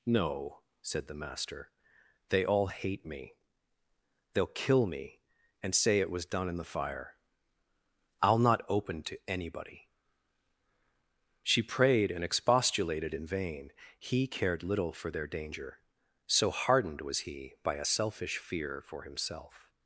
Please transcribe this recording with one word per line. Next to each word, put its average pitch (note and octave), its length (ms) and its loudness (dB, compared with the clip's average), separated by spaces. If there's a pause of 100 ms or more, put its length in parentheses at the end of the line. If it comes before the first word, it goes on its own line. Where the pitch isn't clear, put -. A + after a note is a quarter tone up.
'No,' D2 580 0 (200)
said C#2+ 260 -6
the D2 60 -10
master, D2 560 -10 (600)
'they F#2+ 140 4
all G2+ 240 4
hate F#2+ 400 -6
me. C#2 280 -10 (960)
They'll F#2+ 140 2
kill C3 400 4
me, C#2 340 -8 (420)
and F#2+ 140 -2
say G#2 240 4
it F#2 100 2
was F2 140 -4
done F#2 240 -2
in F2 80 -4
the E2+ 160 -8
fire. C#2 460 -6 (1040)
I'll G#2+ 160 6
not A#2 320 6
open F#2 340 -2
to - 240 -10
anybody.' E2+ 640 -6 (1500)
She - 180 2
prayed A2+ 500 4
and F2 120 -2
expostulated E2 920 2
in D#2 120 -6
vain; D#2+ 460 -4 (260)
he B2+ 280 0
cared F2 380 -2
little F2 300 0
for - 180 -6
their D#2 160 -4
danger, D2+ 520 -8 (460)
so - 240 2
hardened F2+ 520 2
was C#2+ 180 -4
he C#2 420 -10
by D#2 120 0
a D2 120 -4
selfish G#2 540 -2
fear C#2+ 480 -6
for C#2+ 160 -12
himself. - 680 -10 (160)